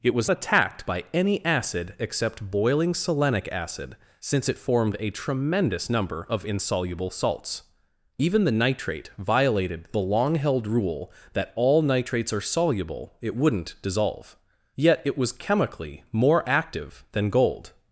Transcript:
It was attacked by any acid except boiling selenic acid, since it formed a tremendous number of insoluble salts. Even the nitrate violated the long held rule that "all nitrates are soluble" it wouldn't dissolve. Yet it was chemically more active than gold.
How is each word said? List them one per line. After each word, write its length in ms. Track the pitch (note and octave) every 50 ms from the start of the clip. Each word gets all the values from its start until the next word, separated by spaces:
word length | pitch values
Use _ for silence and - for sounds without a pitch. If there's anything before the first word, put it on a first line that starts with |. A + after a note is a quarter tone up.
| -
It 120 | B2 B2
was 160 | A#2+ A2+ -
attacked 540 | F3+ - - - G#3+ F#3 G#2+ - - - -
by 180 | - F2+ F#2 - -
any 320 | - E3+ F#3 G3+ G#3 - -
acid 500 | - D#3+ C3 - - - F2 E2+ F#2 - -
except 520 | - - - - A#2 A2 - - G#2+ G2
boiling 420 | G2+ G2+ G#2+ A#2+ C#3 D3+ E3 F3
selenic 560 | F3 - - - D#3+ C#3+ D3 C#3 A#2+ F#2+ - -
acid, 480 | - F2+ E2+ D#2+ - - C#2 C2 - _ - _ _ _
since 260 | - - - C#3 -
it 120 | - - -
formed 360 | - - B2 A#2+ A2+ G#2+ G2 -
a 120 | A2 G#2+
tremendous 800 | - - - - C3+ C3 C3+ D3+ E3+ G3+ F#3+ A#2 F#2 E2+ - -
number 360 | A#2+ A2+ G2 E2+ D#2+ E2 F2 -
of 160 | A#2 G#2 -
insoluble 680 | G#2+ G2+ G2+ - - A2 F#2 F2+ F2+ F2 E2 F#2 F#2
salts. 520 | - - - A#2 F2 - - - - - - _ _ _ _ _ _ _ _ _ _
Even 280 | - C#3 F3 F#3+ A3 G3+
the 80 | D3+
nitrate 580 | A2 A2 A#2 C3 C3 - - - D#2 D2+ - - - -
violated 680 | F#2+ G#2 A2 B2+ C#3 C3+ A2 G2+ F#2 E2+ E2+ E2 E2 -
the 80 | - G#2+
long 380 | F#2+ F#2 G2+ A2 B2 D3 E3
held 320 | D#3 C#3 D3+ C3 C3 A2 G#2
rule 420 | A2 A#2+ G2+ F2 D#2 C#2+ E2 - - - - -
that 180 | _ G2+ F#2+ - -
"all 260 | A2+ A#2+ C3 C#3+ D#3+
nitrates 500 | D#3 C#3+ C3 B2+ A#2+ - - A#2 A2+ -
are 80 | A2+ G2+
soluble" 760 | - - - E3 E3+ E3+ B2 G2 F2 E2 C#2+ A#1+ - - _ _
it 140 | - A2 F#2+
wouldn't 400 | A#2+ C#3+ D#3 A#2+ F#2 D#2+ - - -
dissolve. 540 | - G2+ F#2 G#2+ G#2+ F2+ - - - - - _ _ _ _ _ _ _ _
Yet 260 | - C#3+ E3 D#3 -
it 140 | - C#3 -
was 160 | C#3+ B2+ A2+
chemically 720 | - - - - G#3 G#3 D3+ - - - E2 D2+ C#2+ D2 - _
more 360 | - A2 A#2+ C#3 D#3+ E3+ - B2
active 540 | C3+ D3+ D#3+ - - - D2 C#2 - - - _
than 180 | - G#2+ G#2 G2+
gold. 440 | F#2+ B2+ B2+ F#2 C2 A1+ - - - _ _ _